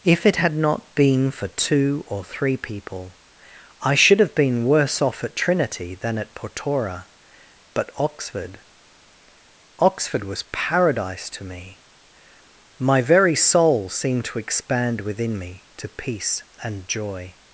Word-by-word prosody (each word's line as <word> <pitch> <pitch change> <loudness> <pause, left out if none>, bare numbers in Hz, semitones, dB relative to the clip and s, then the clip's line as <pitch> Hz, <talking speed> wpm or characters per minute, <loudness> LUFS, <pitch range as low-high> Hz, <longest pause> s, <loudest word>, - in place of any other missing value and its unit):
If 170 0 +4
it 210 - +5
had 170 -3 +2
not 155 -1 -1
been 135 -2 +4
for 135 - -7
two 140 -1 +1
or 100 -1 -7
three 130 +7 -2
people, 95 -5 -11 0.7
I 135 - +2
should 200 +9 +8
have 210 -5 +4
been 130 -6 +1
worse 145 +1 +3
off 135 -5 -1
at - - -6
Trinity 140 - -1
than 110 +5 -5
at 105 - -7
Portora; 110 -11 -5 0.7
but - - -3
Oxford - - -6 1.2
Oxford - - +1
was - - -7
paradise 145 - 0
to - - -11
me. 90 0 -15 1.0
My 130 0 +3
very 170 +4 +5
soul 155 - +5
seemed 125 +4 -2
to 115 - -5
expand 120 0 -2
within 105 +2 -5
me 90 0 -13
to - - -11
peace - - -4 0.2
and 100 -5 -9
joy. 95 -4 -6
125 Hz, 135 wpm, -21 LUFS, 100-145 Hz, 1.2 s, should